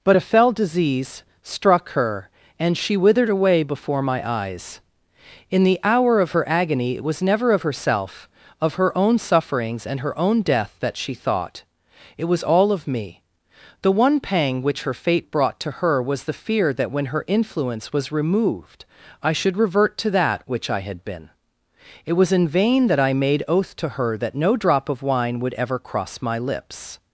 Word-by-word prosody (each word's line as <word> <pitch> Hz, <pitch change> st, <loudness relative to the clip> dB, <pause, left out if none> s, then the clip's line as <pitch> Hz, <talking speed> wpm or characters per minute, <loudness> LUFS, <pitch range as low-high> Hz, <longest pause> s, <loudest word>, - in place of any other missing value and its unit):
"But 195 Hz, 0 st, +7 dB
a 185 Hz, -, +5 dB
fell 235 Hz, +5 st, +5 dB
disease 160 Hz, -, -2 dB, 0.2 s
struck 180 Hz, -3 st, +2 dB
her, 105 Hz, -4 st, -2 dB, 0.3 s
and 170 Hz, +1 st, 0 dB
she 210 Hz, -, -1 dB
withered 215 Hz, +5 st, +5 dB
away 190 Hz, -5 st, +4 dB
before 145 Hz, -1 st, -4 dB
my 130 Hz, -3 st, -2 dB
eyes. 100 Hz, -7 st, -6 dB, 0.7 s
In 190 Hz, 0 st, +4 dB
the 185 Hz, -1 st, +3 dB
hour 235 Hz, 0 st, +4 dB
of 175 Hz, -, -1 dB
her 170 Hz, -1 st, +1 dB
agony 150 Hz, -7 st, 0 dB
it -, -, -11 dB
was 155 Hz, +2 st, -3 dB
never 215 Hz, +5 st, +2 dB
of 200 Hz, -5 st, +3 dB
herself, 120 Hz, -, -3 dB, 0.3 s
of 160 Hz, -1 st, 0 dB
her 185 Hz, 0 st, +1 dB
own 220 Hz, +5 st, +4 dB
sufferings 125 Hz, -, -1 dB
and 135 Hz, -1 st, -5 dB
her 145 Hz, -, -5 dB
own 210 Hz, +7 st, +2 dB
death 140 Hz, -, -1 dB
that -, -, -3 dB
she -, -, -5 dB
thought. -, -, -4 dB, 0.5 s
It 160 Hz, -, -5 dB
was 175 Hz, 0 st, 0 dB
all 190 Hz, +6 st, +4 dB
of 165 Hz, -7 st, -5 dB
me. 105 Hz, -9 st, -6 dB, 0.6 s
The 190 Hz, -, +5 dB
one 255 Hz, +9 st, +4 dB
pang 145 Hz, -, -1 dB
which 145 Hz, +2 st, -2 dB
her 130 Hz, -, -3 dB
fate 170 Hz, +6 st, -1 dB
brought 140 Hz, -4 st, 0 dB
to 150 Hz, -5 st, -7 dB
her 155 Hz, -8 st, +1 dB
was 140 Hz, +1 st, -4 dB
the 155 Hz, -, -4 dB
fear 205 Hz, -9 st, -1 dB
that -, -, -3 dB
when 145 Hz, 0 st, -3 dB
her 155 Hz, +3 st, -3 dB
influence 150 Hz, -, -2 dB
was 140 Hz, -1 st, -2 dB
removed 155 Hz, -, -2 dB, 0.4 s
I 155 Hz, -, +2 dB
should 185 Hz, +4 st, 0 dB
revert 210 Hz, -1 st, +2 dB
to 215 Hz, -, -1 dB
that 190 Hz, -4 st, +1 dB
which 120 Hz, -3 st, -5 dB
I 100 Hz, -, -2 dB
had 95 Hz, -2 st, -11 dB
been. 85 Hz, -7 st, -11 dB, 0.8 s
It 165 Hz, -, -2 dB
was 185 Hz, +2 st, +3 dB
in 180 Hz, -3 st, +3 dB
vain 235 Hz, -, +3 dB
that -, -, +2 dB
I 135 Hz, 0 st, +3 dB
made 140 Hz, +2 st, +1 dB
oath 180 Hz, +5 st, 0 dB
to 160 Hz, -, -4 dB
her 120 Hz, -3 st, -3 dB
that 120 Hz, +2 st, -5 dB
no 180 Hz, -, +2 dB
drop 175 Hz, -, +1 dB
of 135 Hz, -2 st, -4 dB
wine 120 Hz, -3 st, -1 dB
would 125 Hz, 0 st, -3 dB
ever 125 Hz, +1 st, -3 dB
cross -, -, -7 dB
my 115 Hz, -2 st, -3 dB
lips. 125 Hz, +4 st, -8 dB
155 Hz, 190 wpm, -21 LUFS, 130-190 Hz, 0.8 s, But